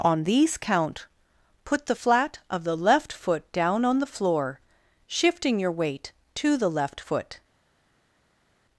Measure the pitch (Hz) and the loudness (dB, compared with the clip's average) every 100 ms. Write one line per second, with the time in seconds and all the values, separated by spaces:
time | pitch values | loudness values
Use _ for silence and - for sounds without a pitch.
0 | 170 160 160 247 311 - - 170 160 - | 2 2 2 2 2 0 0 0 0 -6
1 | - _ _ _ _ _ - 285 - 233 | -18 _ _ _ _ _ -4 -4 -2 -2
2 | 240 240 294 - _ 185 165 165 185 285 | 2 2 0 -8 _ -6 -4 0 4 4
3 | - - - 160 - - 170 208 247 262 | 2 -8 -2 -2 -2 -2 0 2 2 0
4 | 277 - 190 160 131 131 _ _ _ _ | -2 -2 0 2 -2 -6 _ _ _ _
5 | _ - 349 339 285 214 185 165 160 139 | _ 0 0 2 -2 0 0 0 -4 -4
6 | - _ _ - 302 285 196 156 139 - | -14 _ _ -4 0 2 0 0 -4 -6
7 | - 139 - - _ _ _ _ _ _ | -4 -4 -4 -18 _ _ _ _ _ _
8 | _ _ _ _ _ _ _ | _ _ _ _ _ _ _